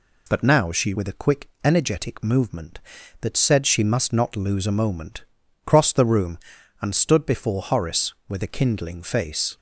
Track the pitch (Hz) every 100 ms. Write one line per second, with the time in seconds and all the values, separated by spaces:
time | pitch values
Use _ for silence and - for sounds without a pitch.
0 | _ _ - 107 117 147 87 87 104 98
1 | 98 - - 143 - _ 143 170 127 107
2 | - - 107 127 117 85 80 - - -
3 | - - 113 - - 143 139 - 104 120
4 | - 113 - 107 98 98 98 101 113 85
5 | 80 - - _ _ _ - 151 - -
6 | 117 110 87 85 - - _ _ 104 95
7 | - 156 147 120 113 98 - 127 82 -
8 | - _ _ 95 113 - 131 107 85 87
9 | 85 120 80 78 - -